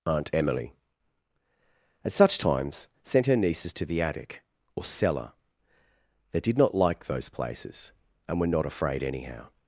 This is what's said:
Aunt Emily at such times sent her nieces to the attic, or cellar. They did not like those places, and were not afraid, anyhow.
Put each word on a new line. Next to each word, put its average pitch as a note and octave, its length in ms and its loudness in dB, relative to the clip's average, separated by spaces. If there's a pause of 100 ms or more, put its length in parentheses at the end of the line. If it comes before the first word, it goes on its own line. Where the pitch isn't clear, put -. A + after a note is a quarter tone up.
Aunt D#2 300 0
Emily C2+ 400 0 (1300)
at G2 80 -2
such - 280 6
times C#2 480 0 (160)
sent B2+ 240 2
her C3+ 80 4
nieces F2 380 0
to - 120 -4
the E2 160 -2
attic, - 400 -6 (340)
or - 80 -6
cellar. C#2 500 -2 (960)
They - 80 0
did A#2 180 0
not C3+ 160 6
like F2+ 320 2
those C2 240 -6
places, - 640 -8 (380)
and F2 100 -2
were E2+ 80 2
not D#2+ 180 2
afraid, C#2 380 -2
anyhow. B1+ 460 -8 (180)